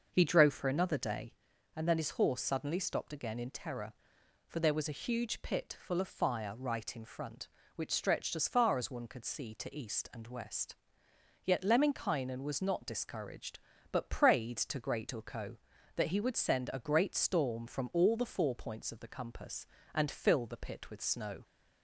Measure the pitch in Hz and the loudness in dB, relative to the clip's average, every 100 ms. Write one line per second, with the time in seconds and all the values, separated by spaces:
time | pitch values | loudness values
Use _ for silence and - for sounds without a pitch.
0 | _ - 170 170 151 - 135 147 180 139 | _ 2 6 8 8 6 -2 0 0 0
1 | 110 110 113 _ _ _ _ - 160 165 | -2 -4 -6 _ _ _ _ -4 2 2
2 | 156 - 185 123 - 135 143 175 - 123 | 0 2 2 2 0 -2 0 -2 0 -4
3 | - 147 113 117 123 - 170 127 107 - | -4 -8 -6 -4 -6 -6 -8 -6 -8 -12
4 | _ _ _ _ _ 165 156 151 151 143 | _ _ _ _ _ 2 2 2 -2 -4
5 | - 233 240 - - 160 - - - 175 | -2 -2 -2 -4 -2 -4 -4 -16 -2 -2
6 | 185 - 156 117 104 113 131 117 - 120 | -2 0 0 0 -4 -4 -2 -2 -4 -10
7 | 110 - 123 - - _ _ - 160 - | -12 -10 -10 -10 -16 _ _ -8 -2 0
8 | - 170 - 160 - 247 226 135 - 123 | 2 2 0 -4 0 2 4 2 -2 -6
9 | 117 131 - - 117 110 - 151 110 - | -8 -10 -10 -8 -8 -8 -8 -8 -6 -6
10 | - 120 113 123 101 - - - _ _ | -6 -12 -10 -8 -8 -8 -8 -10 _ _
11 | _ _ _ _ - 180 190 240 294 - | _ _ _ _ 0 2 4 4 4 0
12 | 214 147 131 127 143 143 190 - - 113 | 0 0 0 -4 -4 -2 -2 -2 -4 -8
13 | - 113 107 107 - - _ - _ - | -6 -8 -8 -10 -12 -14 _ -20 _ -2
14 | - - 277 143 113 120 - 135 135 117 | 0 6 6 6 2 -4 -4 -4 -2 -2
15 | 113 117 - 117 104 113 _ - - - | -2 -8 -6 -6 -6 -10 _ -20 -8 -2
16 | 151 190 226 - - 131 123 127 - 151 | 0 2 0 0 0 0 0 -4 2 2
17 | 196 - - 180 135 117 117 - 123 170 | 2 -2 2 2 2 -2 -6 -4 0 4
18 | 185 226 240 - 151 120 127 113 - 117 | 4 4 -2 2 0 0 -6 -6 -8 -10
19 | 120 - 117 - - - - - - - | -10 -8 -8 -8 -10 -10 -12 -20 -6 0
20 | 151 - - 151 120 120 - 113 - 107 | 0 2 4 4 2 -6 -6 -8 -8 -6
21 | - 120 107 95 - _ _ _ | -4 -2 -4 -6 -12 _ _ _